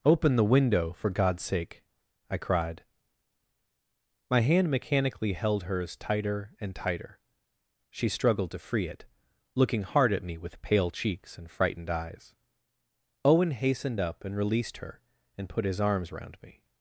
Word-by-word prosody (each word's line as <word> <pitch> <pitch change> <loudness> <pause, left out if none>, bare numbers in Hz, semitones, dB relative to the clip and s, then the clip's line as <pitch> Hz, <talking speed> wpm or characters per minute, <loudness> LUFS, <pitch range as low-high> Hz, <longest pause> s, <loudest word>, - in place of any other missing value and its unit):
"Open 155 -2 +6
the 110 -2 +4
window, 110 -11 +4
for 105 +4 -2
God's 90 -2 +1
sake!" 85 -4 -4 0.4
I - - -4
cried. 85 -3 -2 1.5
My 125 -1 +6
hand 165 +7 +4
mechanically 135 -6 0
held 105 0 -1
hers 90 -1 -4
tighter 105 0 -3
and 100 -4 -7
tighter. 85 -1 -5 0.7
She - - -1
struggled - - +1
to - - -8
free - - -2
it, - - -13 0.5
looking 130 -5 +2
hard 125 +4 +4
at 95 - -1
me 85 -2 -8
with 85 -1 -12
pale 100 -4 +3
cheeks 100 +1 -5
and 85 -1 -15
frightened 85 0 -1
eyes. 80 0 -7 0.9
Owen 165 +4 +7
hastened 130 -3 -1
up 85 -4 -3
and 100 0 -6
released 105 +2 -1
her, - - -13 0.3
and 95 -2 -8
put 110 +4 -2
his 95 +1 -1
arms 100 -4 0
round - - -12
me. - - -21
105 Hz, 155 wpm, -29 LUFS, 90-125 Hz, 1.5 s, Owen